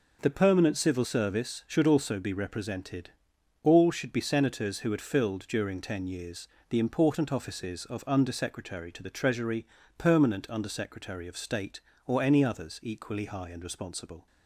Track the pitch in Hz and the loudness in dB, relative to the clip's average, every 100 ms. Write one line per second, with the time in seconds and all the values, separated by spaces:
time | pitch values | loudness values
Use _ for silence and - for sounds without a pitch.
0 | _ _ 139 - 190 185 165 - 160 127 | _ _ -2 4 6 8 6 4 0 2
1 | 120 127 101 101 123 - _ - 156 147 | 0 0 0 0 -4 -10 _ 2 6 4
2 | - 101 98 95 98 110 104 95 - 90 | 2 -4 -4 -4 -4 -4 -6 -6 -8 -12
3 | - _ _ _ _ _ 151 170 170 - | -14 _ _ _ _ _ 6 8 6 0
4 | 123 - - 147 135 - 104 98 117 104 | -4 -4 0 0 0 0 -4 -2 -4 -4
5 | - 143 110 95 - 117 101 92 - 101 | -2 0 0 -2 -4 -2 -2 -6 -6 -6
6 | 92 92 87 85 - _ _ 117 113 - | -6 -8 -10 -14 -18 _ _ 0 0 2
7 | 160 156 147 127 - - 92 90 - 120 | 2 2 -2 -4 -6 -10 -10 -10 -10 -10
8 | - 135 127 - 120 - - 92 85 - | 0 2 2 0 -6 -8 -12 -12 -12 -12
9 | 95 - 135 120 117 113 - _ _ - | -12 -2 -2 0 -4 -6 -8 _ _ -2
10 | 170 165 135 98 - 113 104 - 101 - | 2 6 4 2 -4 -6 -6 -6 -10 -10
11 | - 92 87 - - 110 98 - _ _ | -10 -10 -10 -12 -6 -4 -6 -12 _ _
12 | - 127 135 143 135 104 80 - 120 107 | -2 0 4 4 4 0 -10 -10 -8 -8
13 | - 104 104 98 87 87 87 - 92 - | -6 -6 -6 -8 -10 -10 -12 -10 -10 -10
14 | 92 80 _ _ | -12 -18 _ _